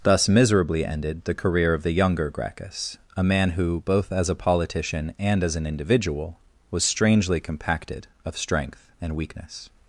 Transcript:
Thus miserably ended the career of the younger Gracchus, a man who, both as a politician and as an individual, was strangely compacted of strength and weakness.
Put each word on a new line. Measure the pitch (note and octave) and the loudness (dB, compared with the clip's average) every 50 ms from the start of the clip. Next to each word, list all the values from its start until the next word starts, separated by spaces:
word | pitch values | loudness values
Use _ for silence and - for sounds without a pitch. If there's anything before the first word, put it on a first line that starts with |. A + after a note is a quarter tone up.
| - | 6
Thus | G2 F#2+ F#2 - | 4 4 4 4
miserably | - G2 A2+ B2+ A2 G#2+ G2 F2 D#2 E2 D#2+ D2+ | 4 6 6 6 6 6 4 4 2 0 -2 -2
ended | - D#2 D#2 D2 D#2 D#2+ E2 - | -2 -4 -4 -4 -6 -6 -6 -6
the | - E2+ | -6 -6
career | - - F#2+ E2+ F2 E2+ E2 E2 | -2 -2 0 2 2 2 2 2
of | D#2 | 0
the | D#2 F2 | 0 -2
younger | E2 F2+ F#2+ F#2 F2 D#2+ D#2 D2 | 2 2 2 2 2 0 -2 -4
Gracchus, | - - A1+ G1+ - - F#2+ F#2+ - - - - - _ _ _ - | -4 -6 -8 -8 -8 -12 -14 -12 -10 -10 -10 -10 -12 _ _ _ -4
a | G2 F#2 | 0 2
man | F#2 F#2+ F#2+ F#2+ F#2 | 2 4 2 2 0
who, | E2 F#2 F2+ E2+ E2+ E2 | 0 0 0 0 -2 -2
both | - - F#2+ G2+ F#2+ - | 0 0 0 0 0 0
as | F#2 F#2+ F2 F2 | -2 -2 0 0
a | E2+ | -2
politician | - - F2+ F2 F2 E2+ - - E2 D2+ - - D#2+ D#2 D#2 - - | -2 0 2 2 2 0 -2 -4 -6 -4 -4 -4 -4 -4 -6 -6 -4
and | G2+ G2+ G#2 F#2+ F2 | -2 0 0 2 0
as | E2+ D#2+ | 0 -2
an | E2 D#2 | -2 -4
individual, | D#2 D2+ C#2+ D2 E2 A#2+ B2 F#2+ E2+ D2 D2 D#2 E2+ E2 _ _ _ _ _ _ _ | -4 -4 -6 0 2 2 2 2 -2 -4 -4 -6 -8 -10 _ _ _ _ _ _ _
was | - F2 - | -4 -2 -2
strangely | - - - A2 G#2+ A2 G#2+ F#2 F2 F2+ D#2+ | -2 0 2 4 6 6 4 4 2 0 -2
compacted | - - D#2+ D2+ - - E2 D#2+ - - - C2 - _ _ _ _ | -2 -6 -8 -6 -2 -2 -2 -2 -4 -10 -12 -12 -12 _ _ _ _
of | - - - | -8 -8 -8
strength | - - F2+ D2+ C#2 - - - _ _ _ _ | -4 -2 -2 -2 -2 -4 -12 -18 _ _ _ _
and | F2+ E2 D#2 | -6 -4 -4
weakness. | D#2+ D#2+ - - - E2+ - - - - - _ _ _ | -4 -4 -6 -8 -14 -14 -14 -16 -18 -18 -20 _ _ _